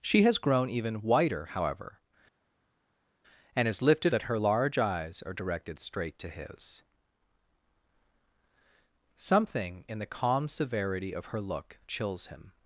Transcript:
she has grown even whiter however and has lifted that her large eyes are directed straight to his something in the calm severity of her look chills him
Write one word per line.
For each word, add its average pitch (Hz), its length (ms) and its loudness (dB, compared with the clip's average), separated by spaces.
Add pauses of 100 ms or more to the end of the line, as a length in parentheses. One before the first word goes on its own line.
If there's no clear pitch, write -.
she 208 220 6
has 226 160 4
grown 127 300 2
even 110 260 -4
whiter 107 520 2
however - 520 -4 (1600)
and 120 120 2
has 113 160 0
lifted 151 320 4
that 123 140 2
her 113 160 -2
large 110 420 2
eyes 87 460 -2
are 92 100 -8
directed 85 440 -4
straight - 420 -6
to 87 100 -8
his - 520 -10 (2250)
something 95 760 0
in 110 100 -6
the 107 80 -6
calm 135 420 0
severity 98 680 -2
of 87 120 -6
her 110 140 -6
look 95 460 -6
chills 98 400 -4
him 82 260 -16 (140)